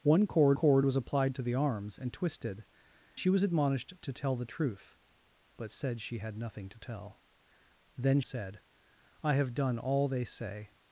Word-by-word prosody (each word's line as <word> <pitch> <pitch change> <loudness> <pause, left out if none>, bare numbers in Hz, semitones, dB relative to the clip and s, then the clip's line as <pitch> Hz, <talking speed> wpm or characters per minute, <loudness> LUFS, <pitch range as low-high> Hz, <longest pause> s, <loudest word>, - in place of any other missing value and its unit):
One 160 +7 +7
cord 145 -7 +5
cord 140 -2 +6
was 135 -1 +3
applied 135 0 +1
to 130 - -4
the 120 0 -1
arms 110 -7 -1
and 125 -2 -5
twisted 115 - -4 0.5
she 185 - +2
was 195 0 +4
admonished 150 - +1
to 135 - -5
tell 130 0 -2
the 125 - -4
truth 120 -3 -5 0.6
but 110 -2 -8
said 120 -5 -4
she 115 +1 -6
had 110 0 -8
nothing 110 -4 -8
to 115 - -18
tell. 105 -4 -11 0.8
Then 135 +2 +4
said 105 -6 -6 0.6
"I 150 -1 +2
have 135 -3 +1
done 130 -3 0
all 140 +4 +1
they 130 -2 -1
say." 105 -3 -7
130 Hz, 175 wpm, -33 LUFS, 115-140 Hz, 0.8 s, One